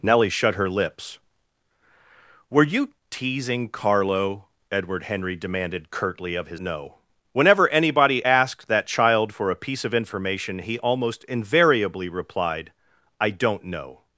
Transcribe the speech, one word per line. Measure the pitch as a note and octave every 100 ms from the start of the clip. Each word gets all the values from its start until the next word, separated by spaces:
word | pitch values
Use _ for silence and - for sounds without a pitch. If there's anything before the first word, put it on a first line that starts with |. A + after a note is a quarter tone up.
Nellie | G#2 A#2 G#2
shut | - A#2
her | G2 F#2+
lips. | F#2+ E2+ - - - _ _ _ _ _ _ _ _ _ _ _ _ _
"Were | C#3
you | D3+ G#3+ C#4+ _ _
teasing | - B2+ C3 B2+ B2 A#2
Carlo?" | - G#2+ G2+ G2 F#2+ G2 G2 _ _ _
Edward | G2 F2+ F#2
Henry | - G2+ F#2
demanded | F2+ F#2 F#2 F2+ F2 D#2+
curtly | - F#2+ F2 F2+
of | F2 D#2
his | E2+
know." | F2+ D#2 C#2 _ _ _ _
Whenever | A#2+ E3+ G3+ F3+
anybody | D#3 D#3+ D3 C#3 B2+
asked | B2+ B2+ C3 - -
that | G#2+ -
child | - A#2 A2+ G#2+
for | - G2
a |
piece | F2+ - C3
of | A#2
information, | A#2 G#2+ G2+ F#2+ G2 - F#2
he | F#2 A#2
almost | A#2+ B2+ A#2 A2+
invariably | - B2 G2+ D#3+ E3+ B2 G2 F2+ F2+
replied, | F2+ F2 F#2+ F2 D#2+ D#2+ _ _ _ _ _
"I | A2
don't | F#2+ A#2 G2+
know." | F#2 E2+ C2 C2 _